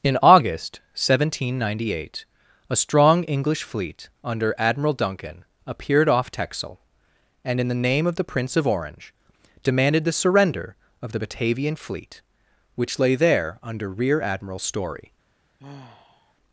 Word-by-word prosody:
In 135 -2 +2
August, 180 - +6 0.2
seventeen 130 -2 +1
ninety 110 -1 -3
eight, 80 -2 -8 0.5
a - - 0
strong 155 +4 +5
English 150 0 -2
fleet - - -8
under 110 -2 -2
Admiral 140 +7 +1
Duncan 95 -8 -6 0.2
appeared 150 +2 +1
off 125 -3 +2
Texel - - -7 0.6
and 125 -1 -2
in 125 - 0
the 125 - -2
name 130 +6 +1
of 175 - -1
the 185 - -2
Prince 130 -6 -5
of 165 -3 +2
Orange 100 -8 -4 0.5
demanded 135 +4 +2
the 165 0 -1
surrender 185 +1 +2 0.3
of 125 - -9
the 110 - -4
Batavian 120 +7 -3
fleet - - -12 0.5
which 120 -1 -3
lay 130 -1 +3
there 165 +6 +1
under 110 -4 -8
Rear 130 +10 0
Admiral 95 -1 -6
Story. - - -6
130 Hz, 140 wpm, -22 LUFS, 115-150 Hz, 0.6 s, August